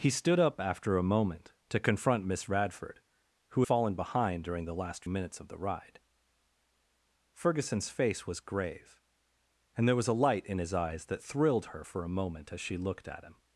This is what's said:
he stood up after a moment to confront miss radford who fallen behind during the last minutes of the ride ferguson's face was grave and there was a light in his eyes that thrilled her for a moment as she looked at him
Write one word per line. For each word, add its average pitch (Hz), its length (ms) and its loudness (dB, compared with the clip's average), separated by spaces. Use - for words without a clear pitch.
he 143 80 4
stood 175 300 2
up 160 200 4
after 95 380 0
a 90 60 4
moment 95 500 2
to 110 100 0
confront 113 460 2
miss 92 240 -4
radford 98 520 -2
who 127 160 2
fallen 117 340 2
behind 90 480 0
during 85 220 -4
the 85 100 -6
last 87 320 -6
minutes 92 320 -4
of 80 80 -16
the 92 100 -14
ride 90 420 -6
ferguson's 147 580 -2
face - 380 0
was 87 120 -6
grave 90 600 -6
and 117 120 4
there 123 80 6
was 117 120 2
a 117 60 4
light 117 320 2
in 95 140 -2
his 87 160 -2
eyes 82 300 -2
that - 180 -6
thrilled 139 500 2
her 78 100 -12
for 90 220 -6
a 85 60 -4
moment 90 420 -4
as 87 80 -10
she - 160 -6
looked 92 320 -4
at 76 160 -12
him 82 120 -20